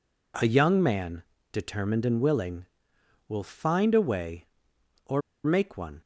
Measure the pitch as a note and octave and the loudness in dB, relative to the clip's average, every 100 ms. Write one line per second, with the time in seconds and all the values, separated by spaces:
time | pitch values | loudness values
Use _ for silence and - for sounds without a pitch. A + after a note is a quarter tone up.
0 | _ _ _ - A#2+ B2+ D#3 G3 E3 G2+ | _ _ _ -2 2 4 4 4 2 0
1 | F2 E2+ - _ _ G#2+ - G#2+ G2 A2+ | -4 -10 -14 _ _ -8 -6 -4 0 0
2 | A#2+ A#2 C#3+ C#3+ F2+ F2 F2+ _ _ _ | 0 2 2 0 -2 -8 -14 _ _ _
3 | _ _ _ G#2+ F#2+ - D#3+ F3 A3 A3 | _ _ _ -8 -8 -6 -2 2 4 2
4 | E3+ F#2+ E2+ E2+ _ _ _ _ _ _ | 2 -2 -4 -10 _ _ _ _ _ _
5 | - C3+ - _ D3 F3+ G3+ - E2 D2+ | -4 -4 -4 _ 0 0 -2 -8 -12 -12